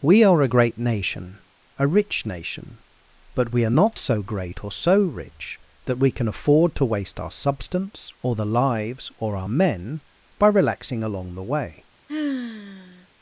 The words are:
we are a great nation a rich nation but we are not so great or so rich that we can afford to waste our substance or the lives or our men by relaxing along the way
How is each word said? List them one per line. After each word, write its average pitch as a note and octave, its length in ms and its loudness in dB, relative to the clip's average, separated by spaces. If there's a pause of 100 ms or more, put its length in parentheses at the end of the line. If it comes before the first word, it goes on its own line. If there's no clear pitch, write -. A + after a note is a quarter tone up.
we G3 200 6
are F3+ 180 6
a C3+ 60 4
great A#2+ 320 2
nation G2+ 640 -4 (360)
a C#3 80 2
rich F#3 400 0
nation F#2 520 -8 (580)
but A#2+ 160 0
we A#2+ 140 2
are A2+ 120 2
not G#3 220 4
so A2 240 2
great F#2+ 420 -8
or G#2 60 -8
so F#3+ 300 4
rich B2+ 600 -6 (260)
that B2+ 120 -2
we C3 140 4
can A#2 160 -2
afford D#3 480 2
to C#3 100 2
waste G#2 320 -4
our E2 140 -8
substance - 800 -2 (100)
or B2 140 0
the G#2+ 100 -2
lives A#2 720 -2
or G#2+ 180 -4
our F#2 120 -6
men B2+ 560 -2 (340)
by G#3 120 4
relaxing B2 540 0
along F#2 320 -6
the F#2+ 160 -8
way A#2 360 -6 (1400)